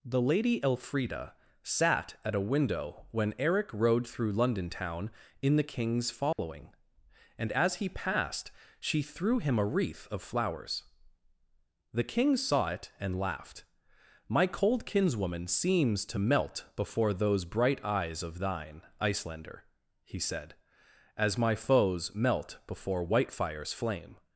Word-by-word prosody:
The 130 -1 +1
Lady 210 - +3
Elfrida 130 -1 -1 0.3
sat - - +2
at 110 - -1
a 100 - +2
window 135 +7 -1
when 105 -1 0
Eric 195 +6 +2
rode 115 +2 +3
through 115 -2 -2
London 110 -4 +1
Town 90 +3 -5 0.3
in 140 +2 +5
the 150 - +4
King's 120 -4 -1
following, 120 - -4 0.6
and 110 -1 -3
as 180 +1 +3
he 190 0 -3
passed - - -2 0.3
she 155 -3 +1
threw 205 - 0
him 130 - +1
a 100 - +3
wreath 105 - -2
of - - -5
flowers. - - -3 1.1
The 120 +1 0
King 260 +3 +3
saw 250 - +2
it 85 +2 -6
and 95 -2 -3
laughed. 95 -2 -5 0.6
"My 180 - +5
cold 210 +6 +1
kinswoman 100 - +1
seems 130 - +3
to 105 - -4
melt 100 +1 +2
before 110 -2 +1
those 100 -3 +1
bright 125 +5 +2
eyes 95 -6 -1
of 85 -1 -7
thine, 85 -3 -5 0.2
Icelander," 85 -6 -3 0.4
he - - -8
said, - - -3 0.6
"as 105 +2 +2
my 115 -2 +4
foes 100 -6 +3
melt 120 +4 0
before 95 -2 -3
Whitefire's 85 - 0
flame. - - -5
115 Hz, 140 wpm, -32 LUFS, 95-145 Hz, 1.1 s, in